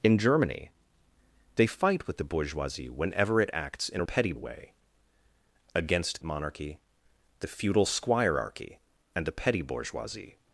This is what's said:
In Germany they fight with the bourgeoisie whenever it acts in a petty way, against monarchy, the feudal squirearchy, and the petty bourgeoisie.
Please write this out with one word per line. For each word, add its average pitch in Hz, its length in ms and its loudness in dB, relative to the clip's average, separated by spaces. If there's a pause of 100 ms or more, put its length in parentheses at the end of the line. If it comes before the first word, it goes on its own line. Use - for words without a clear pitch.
In 110 140 8
Germany 113 540 2 (840)
they 113 100 6
fight 190 400 0
with - 100 -6
the 85 60 -4
bourgeoisie 73 680 -4
whenever 95 500 2
it 107 140 2
acts - 340 -6
in - 140 -4
a 87 40 0
petty 117 340 0
way, - 360 -12 (1040)
against 85 480 -2
monarchy, 76 540 -8 (640)
the - 80 -6
feudal 101 380 2
squirearchy, 87 920 0 (380)
and 90 100 -2
the - 60 0
petty 117 320 0
bourgeoisie. 107 720 -8 (180)